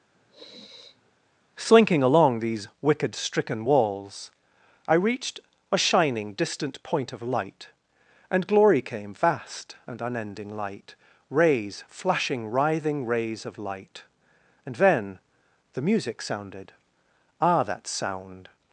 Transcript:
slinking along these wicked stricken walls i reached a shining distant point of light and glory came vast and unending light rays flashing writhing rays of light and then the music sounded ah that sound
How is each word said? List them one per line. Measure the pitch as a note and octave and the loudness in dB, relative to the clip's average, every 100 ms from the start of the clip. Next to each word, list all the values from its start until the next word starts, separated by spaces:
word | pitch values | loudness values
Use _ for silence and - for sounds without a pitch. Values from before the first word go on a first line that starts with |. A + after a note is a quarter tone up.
| _ _ _ _ - - - - - _ _ _ _ _ _ - | _ _ _ _ -20 -20 -20 -20 -20 _ _ _ _ _ _ -12
slinking | - A3+ A3 E3 | 6 8 8 4
along | B2+ D#3 D3 A#2 | 6 6 6 4
these | A2+ A2+ G2+ _ | -2 -4 -8 _
wicked | C#3+ D3 C3 | 0 0 -2
stricken | - - - - A#2 | -4 -4 -4 -4 -4
walls | A#2 C#3+ G#2+ G2 G2+ - - _ _ _ _ _ - | 2 4 4 -2 -10 -16 -18 _ _ _ _ _ 0
i | E3 | 2
reached | G#3 B3+ - - _ _ _ | 2 -2 -8 -14 _ _ _
a | F3+ | -2
shining | - G3 D#3 A2+ G#2 | 2 4 2 0 -6
distant | G2 E3 - D3+ - | -4 -6 -4 -8 -8
point | - D#3 B2 | -4 -4 -4
of | B2 | -8
light | A#2+ B2 G2 _ - _ _ _ _ _ _ | -4 -4 -4 _ -20 _ _ _ _ _ _
and | F#3 F3 | -2 2
glory | G#3 G#3+ D3 | 4 6 4
came | - A2 G#2 | 0 -10 -10
vast | G2 E3+ C#3 - - - - - | 0 0 0 -8 -16 -16 -18 -14
and | A2+ | -8
unending | A#2 A#2+ G#2+ G2+ G2+ G#2 | -6 -6 -6 -10 -12 -8
light | G2+ G2 - - _ _ _ | -8 -10 -20 -20 _ _ _
rays | C3+ E3+ C3 G2+ - - | 2 4 4 -2 -12 -18
flashing | - F#3 F3 - C3 A2 | -6 -2 -2 -2 -4 -2
writhing | B2 D3+ D#3+ D3+ D3 A#2 | 0 0 0 -2 -4 -2
rays | A#2+ A2+ A2 A#2+ | -2 -2 -6 -10
of | G2 | -10
light | G#2 F#2+ G2+ - - _ _ _ _ _ - | -8 -8 -12 -20 -20 _ _ _ _ _ -14
and | A#2 | 2
then | F#3+ C#3+ G2 G2 _ _ _ _ _ | 4 4 -2 -12 _ _ _ _ _
the | - | -6
music | D3+ A3 B2+ - | 0 0 -2 -8
sounded | - A2 G2+ G2 G2 _ _ _ _ _ _ _ | -8 -6 -8 -14 -18 _ _ _ _ _ _ _
ah | E3 E3+ | 2 2
that | G#2+ F#2 - | 0 -6 -8
sound | - G2 F#2+ F#2+ F#2 F#2 _ _ | -6 -6 -6 -12 -18 -20 _ _